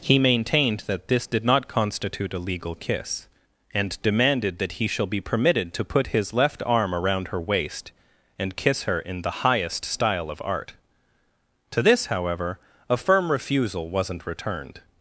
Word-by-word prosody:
He 135 -5 +6
maintained 125 -2 +4
that 95 -4 -4
this 125 -1 +1
did 115 -1 -1
not 130 +1 +4
constitute 105 -3 -2
a 95 - -3
legal 90 -2 -5
kiss, - - -4 0.4
and 100 -3 -2
demanded 110 -3 +3
that 95 -2 -2
he 110 +6 -1
shall 105 - -1
be 100 +2 -3
permitted 115 - +1
to - - -2
put 135 -3 +1
his 105 -1 -1
left 140 +5 +2
arm 115 -6 +2
around 95 +1 0
her 90 - -4
waist 85 - -2 0.5
and 95 -1 -4
kiss 135 -1 +1
her - - 0
in 90 -1 -8
the - - -4
highest - - +2
style - - 0
of - - -9
art. - - -4 1.0
To - - +1
this, 240 +3 +6
however, 90 0 -3 0.3
a 125 - +4
firm 175 +7 +3
refusal 125 - -1
wasn't 95 -2 -3
returned. - - -7
105 Hz, 170 wpm, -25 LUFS, 95-125 Hz, 1.0 s, He